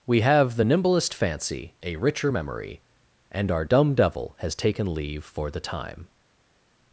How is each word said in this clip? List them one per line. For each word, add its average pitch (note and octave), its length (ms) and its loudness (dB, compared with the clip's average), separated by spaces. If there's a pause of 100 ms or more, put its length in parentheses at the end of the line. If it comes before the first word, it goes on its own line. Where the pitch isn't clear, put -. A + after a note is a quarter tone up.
We A#2 140 4
have C3 340 4
the A2+ 100 4
nimblest F3+ 500 2
fancy, D2+ 600 -4 (100)
a F2 140 -6
richer C#3+ 340 0
memory, C2+ 520 -6 (500)
and F#2+ 200 -2
our D#2+ 140 0
dumb C#3 320 4
devil F2 440 0
has E2 180 -4
taken G#2 360 0
leave D2+ 300 -6
for D2+ 280 -6
the - 100 -8
time. - 480 -10 (840)